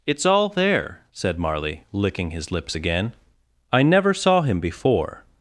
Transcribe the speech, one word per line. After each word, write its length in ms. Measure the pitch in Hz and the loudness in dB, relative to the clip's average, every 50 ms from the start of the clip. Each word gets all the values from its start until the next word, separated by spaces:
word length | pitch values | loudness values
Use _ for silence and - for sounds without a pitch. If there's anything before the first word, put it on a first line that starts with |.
| _ | _
It's 200 | - 147 - - | -4 -4 0 2
all 240 | 185 196 202 208 202 | 2 4 4 2 0
there," 560 | 208 180 185 202 196 117 71 - - - _ _ | 0 0 0 2 0 0 -2 -4 -12 -16 _ _
said 260 | _ - - 95 85 | _ -4 -4 -2 -2
Marley, 460 | 85 85 78 78 76 73 76 80 - - _ | 0 -2 -2 -2 -2 -4 -6 -8 -8 -14 _
licking 400 | - 101 101 95 - - 90 82 | -4 -2 -2 -2 -2 -4 -6 -6
his 200 | 80 82 78 - | -6 -8 -6 -4
lips 260 | 92 85 - - - | -4 -4 -4 -6 -8
again." 380 | 82 78 85 85 87 101 117 - _ _ _ _ _ _ _ _ _ _ _ | -4 -2 0 0 0 -2 -2 -6 _ _ _ _ _ _ _ _ _ _ _
I 120 | - 127 139 | 2 4 4
never 300 | 156 180 196 190 196 190 | 6 4 4 4 2 -2
saw 280 | - - 190 185 180 156 | 2 2 4 4 4 2
him 160 | 131 98 87 | 2 0 0
before. 640 | 80 85 - - - 135 120 87 76 - - - _ _ _ _ | -2 -4 -6 -2 0 0 2 2 -2 -4 -8 -16 _ _ _ _